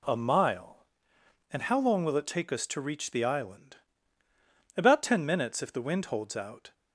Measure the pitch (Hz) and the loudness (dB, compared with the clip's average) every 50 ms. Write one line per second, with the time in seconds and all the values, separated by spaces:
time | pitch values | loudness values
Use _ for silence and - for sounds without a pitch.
0 | - - 120 117 117 120 139 185 185 135 95 90 92 - - _ _ _ _ _ | 0 -2 -2 0 0 2 4 4 4 2 0 -2 -8 -18 -20 _ _ _ _ _
1 | _ _ _ _ _ _ _ _ _ _ - 139 - - 240 277 262 247 214 185 | _ _ _ _ _ _ _ _ _ _ -8 -6 -2 0 0 2 4 2 2 2
2 | 170 156 139 147 143 - - 175 170 - 180 - - - - 151 135 143 151 147 | 2 2 0 0 -2 -2 -4 -4 -2 -2 -4 -4 -4 -4 -6 -6 -4 -4 -6 -6
3 | - - - 123 117 123 139 147 120 95 95 101 139 139 - - _ _ _ _ | -8 -4 -2 0 0 0 0 -2 -4 -8 -14 -20 -20 -20 -20 -20 _ _ _ _
4 | _ _ _ _ _ _ _ _ _ _ _ _ _ _ - - 175 247 285 302 | _ _ _ _ _ _ _ _ _ _ _ _ _ _ -8 4 6 6 6 6
5 | - - 247 190 151 147 175 180 127 113 - - 135 - - 131 120 135 170 190 | 4 0 0 0 2 0 0 0 -2 -4 -4 -8 -8 -6 -6 -6 -4 -2 -2 -2
6 | 180 - 127 107 107 104 - 113 98 104 117 - _ - _ _ _ _ | -2 -2 -4 -4 -4 -6 -8 -8 -8 -8 -12 -16 _ -20 _ _ _ _